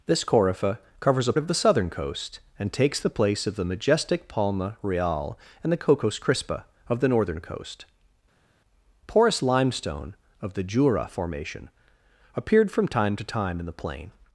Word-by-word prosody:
This -, -, +3 dB
Corypha 95 Hz, +4 st, +2 dB, 0.2 s
covers 130 Hz, -2 st, +2 dB
a 120 Hz, -, +3 dB
of 155 Hz, 0 st, +1 dB
the 175 Hz, -, 0 dB
southern 115 Hz, -, +4 dB
coast 70 Hz, -4 st, -7 dB, 0.2 s
and 100 Hz, 0 st, -4 dB
takes 140 Hz, +1 st, +2 dB
the -, -, -1 dB
place 105 Hz, -2 st, +1 dB
of 105 Hz, -, -3 dB
the 95 Hz, -4 st, -3 dB
majestic 150 Hz, -, +1 dB
palma 100 Hz, 0 st, -2 dB
real 90 Hz, -7 st, -2 dB, 0.2 s
and 160 Hz, -, -1 dB
the 170 Hz, -, +3 dB
Cocos 120 Hz, -9 st, +2 dB
crispa -, -, -1 dB, 0.3 s
of 120 Hz, 0 st, -1 dB
the 135 Hz, -, +4 dB
northern 105 Hz, -9 st, +1 dB
coast. -, -, -12 dB, 1.2 s
Porous 225 Hz, 0 st, +5 dB
limestone 130 Hz, -, 0 dB, 0.2 s
(of 100 Hz, -3 st, -8 dB
the 95 Hz, -, -4 dB
Jura 130 Hz, +8 st, +2 dB
formation) 85 Hz, -5 st, -8 dB, 0.6 s
appeared 220 Hz, -2 st, +4 dB
from 215 Hz, -6 st, +1 dB
time 105 Hz, -4 st, +1 dB
to 115 Hz, -, -8 dB
time 95 Hz, -6 st, -4 dB
in 85 Hz, -, -8 dB
the 85 Hz, -, -9 dB
plain. 80 Hz, -, -10 dB
105 Hz, 165 wpm, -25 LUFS, 95-135 Hz, 1.2 s, Porous